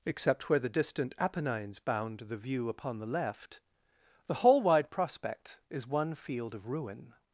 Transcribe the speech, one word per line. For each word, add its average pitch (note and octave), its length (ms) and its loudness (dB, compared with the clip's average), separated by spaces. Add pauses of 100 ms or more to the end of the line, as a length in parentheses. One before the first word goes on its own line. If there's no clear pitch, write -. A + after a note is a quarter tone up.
Except - 440 0
where D3 100 6
the B2 100 -2
distant C#3+ 500 0
Apennines A#2+ 600 -2
bound A2 420 -2
the A2 160 -8
view A#2+ 320 -2
upon A#2 300 -6
the A2 60 -8
left, B2+ 540 -6 (680)
the - 80 -2
whole C4 260 8
wide D#3+ 280 6
prospect - 680 -6 (120)
is C3 180 -6
one D3+ 280 0
field A#2 400 -6
of G2+ 120 -12
ruin. A#2+ 460 -8 (200)